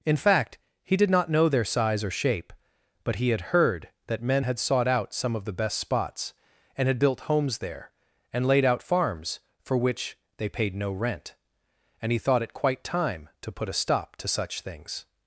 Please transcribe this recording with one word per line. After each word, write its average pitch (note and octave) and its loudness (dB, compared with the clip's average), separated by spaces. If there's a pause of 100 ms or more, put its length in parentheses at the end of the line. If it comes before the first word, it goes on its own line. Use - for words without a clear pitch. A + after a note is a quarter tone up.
In D#3 4
fact D#3 2 (260)
he F#3+ 2
did G3 4
not F3+ 2
know D#3+ 4
their C3+ 4
size A2 0
or G2 -2
shape, A2 -2 (520)
but A#2 -2
he B2 2
had G#2+ 0
heard A#2+ 2 (200)
that A#2 -2
men C3 2
had B2 -2
sought B2 2
out B2 0
some A#2 -2
of G2+ -6
the G2+ -6
best G#2+ -4
spots, - -4 (460)
and C3 0
had C3 0
built C3 0
homes D3 0
there, - -10 (420)
and B2 0
laid C3+ 4
out B2 2
farms A#2 -2 (200)
for - -2
which B2 -2 (220)
they G#2+ -2
paid G2+ -2
no G2+ -2
rent, G2 -4 (680)
and A2+ -2
he A#2+ 2
thought B2 2
it - -8
quite - -2
time A2 -4 (140)
to G#2+ -8
put G#2 -6
a F#2+ -6
stop - -2
to - -8
such - -6
things. D#2 -12 (240)